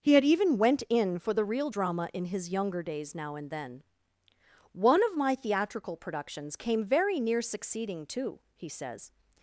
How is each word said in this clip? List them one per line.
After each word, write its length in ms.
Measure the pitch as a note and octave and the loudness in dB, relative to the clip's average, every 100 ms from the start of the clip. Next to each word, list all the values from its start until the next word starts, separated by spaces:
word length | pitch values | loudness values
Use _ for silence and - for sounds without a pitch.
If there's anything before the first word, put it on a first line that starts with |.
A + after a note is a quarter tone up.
He 120 | D4 | 8
had 120 | C#4+ | 6
even 320 | C#4 E4 F#4+ A3 | 8 4 4 6
went 260 | A3+ C#4+ - | 4 4 2
in 300 | A#3 G3 F3 | 2 2 0
for 140 | - | 0
the 120 | G#3+ | 0
real 240 | G#3 A#3+ D4 | 0 -2 -2
drama 420 | G3+ F#3 F3 E3+ | -2 -2 -2 -4
in 120 | - | -6
his 240 | F3+ F#3+ E3+ | -4 -6 -4
younger 340 | F#3+ G3 F3+ | -2 -2 -4
days 300 | E3 D3+ D3 | -6 -8 -8
now 220 | E3+ D3+ | -8 -8
and 160 | D3 D3 | -8 -8
then. 320 | D3+ C3+ B2 _ _ _ _ _ _ _ _ _ | -8 -8 -14 _ _ _ _ _ _ _ _ _
"One 320 | E3+ G#3+ E4 | 2 6 6
of 140 | A4+ E4+ | 4 2
my 180 | C4+ | 0
theatrical 600 | C4 A3 G3 G#3 A3+ - E3 | 0 0 0 0 -6 -8 -10
productions 580 | - D#3 - - D3 | -8 -8 -8 -10 -10
came 300 | - A#3 A3 | -8 -2 -2
very 340 | G3+ C#4 G4+ F4 | 2 2 2 0
near 220 | A3+ A#3 | 0 -2
succeeding, 640 | A#3 - - A3 A3 E3+ | -4 -10 -8 -8 -6 -8
too," 340 | D3+ B3 B3+ - _ | -8 -6 -6 -8 _
he 140 | _ D#3+ | _ -14
says. 420 | - C3 A2+ - _ _ _ | -10 -10 -10 -16 _ _ _